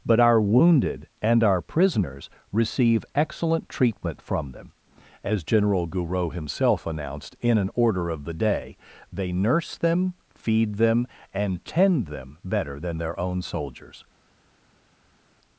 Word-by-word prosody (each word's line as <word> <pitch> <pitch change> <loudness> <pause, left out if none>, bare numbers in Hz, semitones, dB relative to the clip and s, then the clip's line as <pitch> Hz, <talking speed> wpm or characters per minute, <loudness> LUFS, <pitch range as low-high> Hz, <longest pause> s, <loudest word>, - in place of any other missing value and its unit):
But 115 0 +4
our 120 -2 +6
wounded 125 +8 +4
and 115 +1 +4
our 95 -4 +4
prisoners 105 - 0 0.2
receive 115 +1 +2
excellent 165 +2 0
treatment 100 - -1
from 70 -5 -4
them, - - -17 0.5
as 100 -5 -1
General 100 -2 +2
Gouraud 90 0 -2
himself 75 -5 0
announced 75 -2 -7
in 120 -2 +3
an 95 -2 0
Order 100 -8 +1
of 80 -3 -5
the 85 - -6
Day; 105 +6 -1 0.3
they 90 -2 -4
nurse 110 - +1
them, 175 +2 +1 0.2
feed 110 -2 0
them, 115 +3 +3 0.3
and 95 -3 -2
tend 170 - +2
them 75 +1 -11
better 95 -8 -3
than 85 +1 -5
their 85 0 -4
own 90 0 -2
soldiers." 70 -7 -8
100 Hz, 135 wpm, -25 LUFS, 85-120 Hz, 0.5 s, our